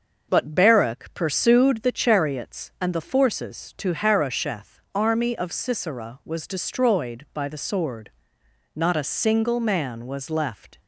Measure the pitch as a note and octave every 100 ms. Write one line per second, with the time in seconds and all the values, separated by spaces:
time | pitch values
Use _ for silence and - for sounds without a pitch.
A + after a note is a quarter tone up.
0 | _ _ _ F3+ - D3+ G3+ A3+ B2+ B2
1 | - - D#3+ - A#3+ A#3+ C4+ A3+ B3 -
2 | A#3+ G#3 D3+ C3+ G#2+ - - _ F3+ E3
3 | - C4 C4 - A2 - - - F#3+ D#3+
4 | G#3+ G3+ C#3 - D#3 G#2+ - _ _ G3
5 | A3 A3+ A#3+ A#3+ F3 - - A#3+ - B2
6 | A2+ B2+ - D#3+ - F#3+ - - B3+ F#3+
7 | B2 A#2+ - - C#3+ D3 - G3 D#3 A2+
8 | G#2+ _ _ _ _ _ _ - E3 E3+
9 | C#3 - A3 A3 A3 A#3+ A3+ F#3 C3+ A2+
10 | A#2+ C#3 - D#3 C#3+ A2 - -